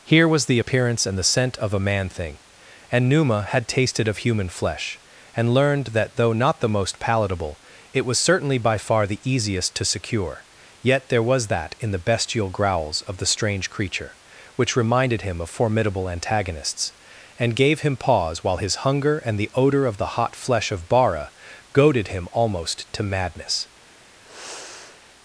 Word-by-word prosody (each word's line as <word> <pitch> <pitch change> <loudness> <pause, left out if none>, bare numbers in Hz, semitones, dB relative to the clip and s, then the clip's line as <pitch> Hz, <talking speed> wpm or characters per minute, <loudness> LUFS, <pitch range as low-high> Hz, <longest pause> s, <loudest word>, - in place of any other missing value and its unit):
Here 165 +1 +7
was 155 -6 +3
the 130 -3 +4
appearance 120 +1 +2
and 95 0 -3
the 90 - -2
scent 125 +5 +3
of 110 -1 -4
a 100 - +1
man 95 -1 -1
thing 85 -5 -10 0.5
and 125 +1 +3
Numa 130 -7 +3
had 125 +1 -1
tasted 125 -4 +1
of 100 -4 -3
human 110 -6 -1
flesh - - -5 0.4
and 115 +1 +2
learned 140 0 +3
that 110 -2 -2
though 115 -1 +3
not 130 +8 +1
the 120 - +1
most 100 -3 -2
palatable 100 -9 -2 0.3
it 130 - +1
was 125 -2 0
certainly 145 -7 +3
by 110 -1 +2
far 110 +1 +1
the 105 0 -6
easiest 105 -9 0
to - - -2
secure, - - -2 0.3
yet 130 +2 +2
there 120 -3 +3
was 120 -1 +1
that 115 - -3
in 110 - -4
the 95 - -3
bestial 110 +1 0
growls 90 -5 -1
of 100 - -10
the 95 - -5
strange 100 -2 +1
creature 100 -5 -6 0.4
which - - +1
reminded 120 -1 +2
him 90 -4 -6
of 85 - -8
formidable 110 -4 -1
antagonists 90 -2 -3 0.4
and 120 -1 0
gave 140 +5 +4
him 150 -2 0
pause, 85 -7 0
while 90 - 0
his 95 0 -1
hunger 145 +3 +1
and 115 -7 -4
the 105 - -2
odor 140 +1 +4
of 115 -6 -2
the - - -4
hot - - -1
flesh - - -1
of 90 -5 -7
Bara 125 -1 +2 0.4
goaded 140 -8 +5
him 90 -2 -7
almost 105 -8 -2
to 115 - -4
madness. 95 -4 -3
110 Hz, 175 wpm, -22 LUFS, 95-130 Hz, 0.5 s, Here